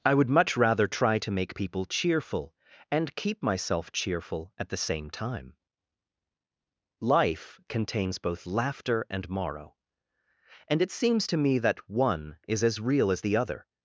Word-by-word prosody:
I - - +6
would 140 -2 +5
much 165 0 +5
rather 115 -3 +5
try 110 -2 +2
to 110 - -4
make 95 -2 -2
people 95 -1 -4
cheerful 160 - -1 0.4
and 150 -1 0
keep 210 +1 -3
myself 95 -4 -1
cheerful 85 0 -3
at - - -6
the - - -4
same 75 -1 -2
time. 65 -3 -7 1.4
Life - - +2
contains 105 -4 -2
both 85 0 -5
laughter 115 +3 -1
and 95 -1 -5
morrow; 80 -6 -6 0.9
and 155 +4 +2
it 185 - +1
seems 235 -4 +2
to 170 - 0
me 135 -3 +3
that 115 - 0
one 90 - 0
is 110 +1 0
as 115 -2 +3
real 125 -3 +3
as 90 - -2
the 105 0 +1
other." 125 +2 -2
110 Hz, 155 wpm, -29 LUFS, 95-135 Hz, 1.4 s, I